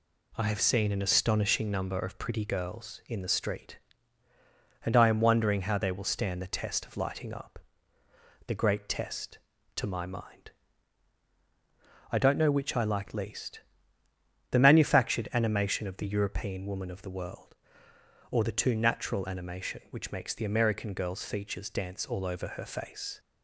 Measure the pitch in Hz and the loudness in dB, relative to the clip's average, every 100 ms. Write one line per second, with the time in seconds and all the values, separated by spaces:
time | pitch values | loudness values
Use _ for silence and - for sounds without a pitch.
0 | _ _ _ - 107 104 - 120 104 101 | _ _ _ -2 -2 0 2 2 2 0
1 | 98 - - 107 104 - 110 98 95 95 | 2 2 4 2 2 0 0 -2 -2 -2
2 | 95 - - 110 104 95 90 101 - - | -4 -6 -4 -2 -2 -2 -2 -8 -12 -16
3 | - 110 90 - - 90 - - _ _ | -8 -6 -2 -2 -2 -6 -10 -20 _ _
4 | _ _ _ _ _ _ _ _ - 120 | _ _ _ _ _ _ _ _ 2 6
5 | 113 107 113 113 107 101 92 104 98 92 | 6 6 6 6 4 0 0 0 0 -2
6 | 98 - 101 90 90 - 107 - - 107 | -4 -2 -2 -2 -4 -6 -4 -6 -6 -4
7 | 85 - 113 - - - - _ _ _ | -4 -4 -10 -10 -12 -18 -20 _ _ _
8 | _ _ - _ - 107 107 104 - - | _ _ -20 _ -6 2 2 2 -2 -6
9 | 113 - - - _ _ _ - 107 92 | -6 -8 -12 -18 _ _ _ -6 -4 -2
10 | 92 95 - - - _ _ _ _ _ | -4 -6 -10 -20 -20 _ _ _ _ _
11 | _ _ _ _ _ _ _ _ - - | _ _ _ _ _ _ _ _ -20 -20
12 | - 107 127 151 156 143 139 127 107 101 | -4 4 4 4 4 2 0 0 0 0
13 | - 110 101 - - - _ _ _ _ | -2 -6 -6 -10 -14 -16 _ _ _ _
14 | _ _ _ _ _ 123 139 160 143 143 | _ _ _ _ _ 6 8 8 8 4
15 | - - 110 120 113 107 101 - 104 92 | 4 -4 -2 0 2 2 0 -2 -4 -4
16 | 101 104 101 - 104 92 98 98 92 90 | -2 0 2 0 -2 -4 -4 -4 -4 -8
17 | 95 92 90 95 - - _ - - - | -8 -6 -6 -10 -20 -20 _ -20 -20 -20
18 | _ - - 123 107 - 131 110 117 - | _ -20 -2 0 2 0 0 4 2 0
19 | - 104 92 92 90 92 - - - 117 | -4 -4 -2 -6 -6 -8 -8 -10 -10 -10
20 | - 98 - - 107 107 110 104 110 95 | -6 -8 -8 -4 0 4 2 2 -4 -2
21 | 90 92 - 104 101 - - - 92 92 | -2 -4 -4 -6 -4 -8 -4 -4 -6 -8
22 | - 110 92 90 90 - 104 - - - | -4 -2 -2 -4 -6 -8 -8 -8 -8 -12
23 | - - _ _ | -12 -12 _ _